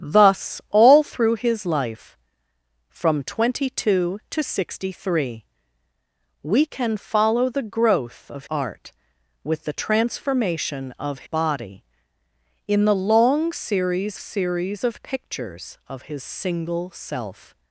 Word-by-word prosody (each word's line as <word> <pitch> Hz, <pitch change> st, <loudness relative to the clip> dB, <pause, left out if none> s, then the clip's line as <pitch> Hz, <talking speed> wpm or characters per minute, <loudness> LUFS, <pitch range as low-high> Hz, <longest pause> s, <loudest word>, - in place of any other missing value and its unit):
Thus 195 Hz, +5 st, +5 dB
all 255 Hz, +8 st, +10 dB
through 230 Hz, -5 st, +1 dB
his 230 Hz, -1 st, -1 dB
life, 140 Hz, -, -3 dB, 0.7 s
from 160 Hz, -4 st, 0 dB
twenty 240 Hz, -, -1 dB
two 190 Hz, -5 st, 0 dB
to 310 Hz, -, 0 dB
sixty 190 Hz, -, -4 dB
three, 145 Hz, -, -3 dB, 1.0 s
we 220 Hz, -, +3 dB
can 240 Hz, -7 st, -3 dB
follow 220 Hz, +5 st, +2 dB
the 275 Hz, -, -2 dB
growth 220 Hz, -, 0 dB
of 140 Hz, -1 st, -11 dB
art 145 Hz, -4 st, -5 dB, 0.5 s
with 155 Hz, +1 st, -3 dB
the 150 Hz, -, -3 dB
transformation 215 Hz, -, -1 dB
of 145 Hz, -2 st, -6 dB
body, 145 Hz, -, -3 dB, 0.9 s
in 205 Hz, 0 st, +3 dB
the 210 Hz, 0 st, +5 dB
long 235 Hz, -, +3 dB
series 190 Hz, -, -2 dB
series 185 Hz, +2 st, -3 dB
of 235 Hz, -2 st, -2 dB
pictures 120 Hz, -, -8 dB
of 135 Hz, -1 st, -10 dB
his 145 Hz, -3 st, -9 dB
single 170 Hz, -1 st, -4 dB
self. 110 Hz, -, -9 dB
190 Hz, 115 wpm, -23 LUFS, 150-225 Hz, 1.0 s, all